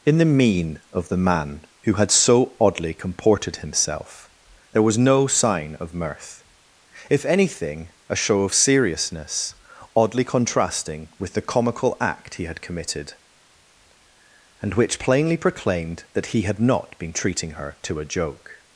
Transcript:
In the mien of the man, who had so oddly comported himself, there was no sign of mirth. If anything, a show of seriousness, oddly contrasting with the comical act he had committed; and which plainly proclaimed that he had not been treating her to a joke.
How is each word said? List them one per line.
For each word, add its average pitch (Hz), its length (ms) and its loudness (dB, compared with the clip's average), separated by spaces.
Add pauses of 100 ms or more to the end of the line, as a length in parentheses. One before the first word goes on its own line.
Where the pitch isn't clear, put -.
In 151 140 4
the 165 80 6
mien 104 540 2 (120)
of 90 180 -6
the 92 80 0
man, 80 500 0 (160)
who 107 100 0
had 101 160 2
so - 500 4
oddly 87 320 2
comported 92 640 0
himself, - 720 -6 (400)
there 110 100 4
was 110 160 4
no 135 300 4
sign 80 500 0
of 85 160 -10
mirth. 82 500 -8 (680)
If 143 120 2
anything, 85 640 -2 (200)
a 101 60 -2
show 101 260 2
of 98 140 0
seriousness, 90 1000 0 (420)
oddly 113 260 2
contrasting 92 880 -2 (100)
with 95 140 -8
the 107 80 -2
comical 120 580 -2
act - 360 -6
he 92 100 -8
had 80 160 -10
committed; 80 540 -10 (1500)
and 98 140 -4
which 113 260 0
plainly 156 400 2
proclaimed 85 760 -2
that - 140 -2
he 113 160 0
had 98 160 -4
not 120 400 0
been 82 160 -10
treating 85 380 -4
her 73 280 -12
to 80 180 -6
a 76 60 -8
joke. 76 460 -6 (240)